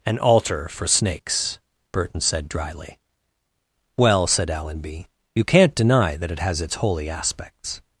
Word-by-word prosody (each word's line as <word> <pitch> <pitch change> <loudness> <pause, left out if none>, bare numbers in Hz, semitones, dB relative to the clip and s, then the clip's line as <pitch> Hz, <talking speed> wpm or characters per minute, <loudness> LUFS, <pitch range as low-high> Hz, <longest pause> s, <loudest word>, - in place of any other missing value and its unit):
"An 110 +1 -1
altar 115 -3 +2
for - - -9
snakes," - - +1 0.3
Burton - - -5
said 80 -3 0
dryly. - - -10 1.0
"Well," 100 -8 +4
said 85 -1 +2
Allenby, 80 +1 -9 0.3
"you 115 - +2
can't 175 - +5
deny 115 - +3
that 85 +2 -7
it 85 - -7
has 85 -1 -3
its 85 0 -4
holy 85 -9 -3
aspects." 80 - -6
85 Hz, 145 wpm, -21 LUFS, 80-115 Hz, 1.0 s, can't